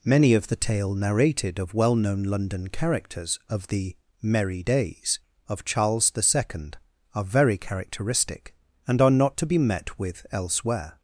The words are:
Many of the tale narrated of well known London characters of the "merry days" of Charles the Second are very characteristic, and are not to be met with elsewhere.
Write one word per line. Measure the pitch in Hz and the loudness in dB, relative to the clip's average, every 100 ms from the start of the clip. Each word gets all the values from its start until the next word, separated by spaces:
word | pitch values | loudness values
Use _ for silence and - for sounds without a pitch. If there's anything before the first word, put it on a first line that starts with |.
Many | 113 139 143 | 4 6 6
of | 113 - | 4 2
the | |
tale | 117 - 104 98 | -4 -2 0 -2
narrated | 98 101 104 151 143 95 90 | -2 0 2 2 0 -4 -6
of | 92 | -4
well | 107 117 | 2 2
known | 117 104 98 | 2 0 0
London | 98 101 98 98 95 | -2 -2 -4 -6 -6
characters | - 165 135 - - 85 - _ | -2 -2 -2 -6 -12 -6 -8 _
of | 110 92 | -8 -4
the | 101 92 - _ _ | -4 -4 -10 _ _
"merry | 110 110 98 90 | 0 0 0 -4
days" | 90 135 92 - - - _ _ - | 0 0 0 -6 -6 -6 _ _ -10
of | 104 | -8
Charles | - - 107 113 - | -4 0 0 2 0
the | - | 2
Second | - 147 - 85 76 - _ _ _ | 0 0 -2 -8 -12 -16 _ _ _
are | 107 | -8
very | 95 123 139 | 0 4 4
characteristic, | 98 - 95 - - 101 135 - - - _ _ _ - | 2 -4 -8 -8 -8 -4 -2 -2 -6 -16 _ _ _ -4
and | 123 | 4
are | 135 | 6
not | 131 135 | 6 2
to | - | 0
be | 156 170 | 0 2
met | 127 92 - - | 2 0 -6 -8
with | 95 85 - | -8 -8 -8
elsewhere. | 101 90 - 113 117 78 - | -6 -4 -4 -2 -4 -6 -14